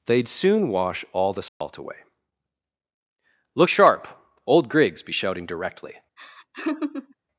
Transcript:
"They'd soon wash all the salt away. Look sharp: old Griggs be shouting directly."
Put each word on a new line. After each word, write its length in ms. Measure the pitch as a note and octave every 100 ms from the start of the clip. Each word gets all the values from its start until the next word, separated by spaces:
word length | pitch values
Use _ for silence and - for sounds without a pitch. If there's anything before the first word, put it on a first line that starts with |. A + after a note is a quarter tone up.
| -
"They'd 200 | B2 A#2+
soon 420 | - F#3+ G#3+ E3+
wash 360 | F#2+ F#2 E2+ -
all 200 | F#2 F#2+
the 120 | G2
salt 340 | - _ D2 -
away. 200 | C2+ - _ _ _ _ _ _ _ _ _ _ _ _ _ _ _
Look 160 | - F3
sharp: 400 | - F3+ G#2 - - _ _ -
old 240 | D#3+ B2
Griggs 320 | D3+ A#2 E2
be 100 | -
shouting 360 | - G2 F2+ F2
directly." 560 | E2+ F2+ - C#2 - _ - - - _ - D#4+ D4+ D4 C#4 - _ _